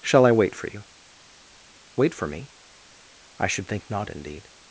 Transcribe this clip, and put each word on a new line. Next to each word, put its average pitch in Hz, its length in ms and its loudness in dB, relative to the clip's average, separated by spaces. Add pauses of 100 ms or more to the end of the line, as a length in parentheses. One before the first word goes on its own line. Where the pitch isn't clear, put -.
"Shall 131 240 6
I 123 60 6
wait 110 240 2
for - 120 -10
you?" 104 160 -14 (1120)
"Wait 131 180 0
for - 140 -8
me! 80 220 -12 (880)
I 98 80 0
should 98 200 -6
think 104 220 -8
not, 104 200 -6
indeed." 76 380 -14 (240)